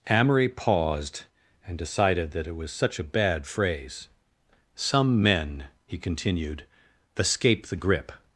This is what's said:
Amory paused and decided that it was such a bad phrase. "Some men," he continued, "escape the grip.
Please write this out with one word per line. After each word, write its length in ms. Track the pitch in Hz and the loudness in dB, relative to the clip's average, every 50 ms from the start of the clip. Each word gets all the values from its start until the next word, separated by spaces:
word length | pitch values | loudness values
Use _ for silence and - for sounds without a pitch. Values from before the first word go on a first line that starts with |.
| _ | _
Amory 420 | - 110 110 123 139 139 131 131 123 | 4 4 4 6 6 4 4 2 2
paused 720 | - - - 117 104 87 80 78 76 73 73 73 - - - _ _ _ _ _ _ _ _ | -2 -2 0 2 2 2 2 0 -2 -2 -4 -8 -12 -14 -18 _ _ _ _ _ _ _ _
and 100 | - 87 | -10 -8
decided 540 | 78 82 - - - 101 95 92 87 82 78 | -8 -8 -6 0 2 2 2 2 0 -2 -4
that 160 | 80 85 73 | -6 -6 -6
it 100 | 82 85 | -6 -8
was 140 | 80 80 76 | -8 -10 -10
such 280 | - - - - - - | -4 -2 -2 -2 -2 -6
a 40 | |
bad 420 | 82 73 - 110 104 95 85 78 71 | -8 -4 -2 0 2 2 0 -2 -4
phrase. 640 | - - - 101 90 82 71 69 65 - - - _ _ _ _ _ _ _ _ _ _ _ _ _ _ | -6 -2 0 0 0 0 -4 -8 -14 -14 -16 -16 _ _ _ _ _ _ _ _ _ _ _ _ _ _
"Some 500 | - - - - 139 135 131 123 107 | -8 -4 0 2 4 4 4 4 6
men," 420 | 104 104 98 85 78 76 73 69 69 - _ _ _ | 6 4 4 4 0 -4 -8 -10 -12 -16 _ _ _
he 120 | _ - 90 | _ -12 -8
continued, 680 | - 95 85 - - 104 90 82 78 76 78 76 - _ _ _ _ _ _ _ _ _ _ - | -4 -4 -4 -2 -2 -2 -2 -2 -4 -6 -8 -10 -12 _ _ _ _ _ _ _ _ _ _ -2
"escape 480 | 95 - - - - 123 110 - - | -2 -2 -2 2 4 4 4 2 0
the 100 | - 98 | -8 -8
grip. 360 | 87 - 95 98 80 - - - - _ _ _ | -4 2 2 0 0 0 -10 -18 -20 _ _ _